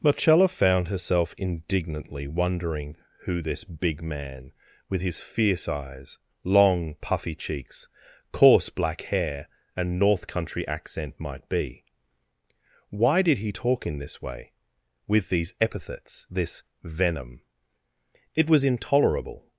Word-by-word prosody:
Marcella 160 +4 +6
found 95 - +2
herself 90 -3 0
indignantly 80 -5 -4
wondering 85 -2 -2 0.3
who 90 -1 -2
this 80 +5 -4
big 85 -4 -3
man, 70 -5 -7 0.4
with 95 - -1
his 90 -2 -1
fierce 100 -6 +1
eyes, 70 -2 -6 0.3
long, 90 -5 +4
puffy 80 - -2
cheeks, 75 -3 -7 0.4
coarse - - +7
black - - -3
hair, 70 +1 -2 0.3
and 90 0 -2
North 100 -2 +3
country - - -4
accent, 75 -3 -5
might - - -8
be. - - -3 1.0
Why 120 - +4
did 165 -6 +4
he 105 0 -3
talk 120 +6 -1
in 75 - -3
this 70 +1 -8
way, 60 -1 -9 0.5
with 105 -2 +2
these 85 +1 -1
epithets, 110 0 -4
this - - -2 0.2
venom? 80 -7 -2 0.9
It 160 0 +3
was 155 -4 +6
intolerable! 135 +2 +1
90 Hz, 125 wpm, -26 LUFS, 75-100 Hz, 1.0 s, coarse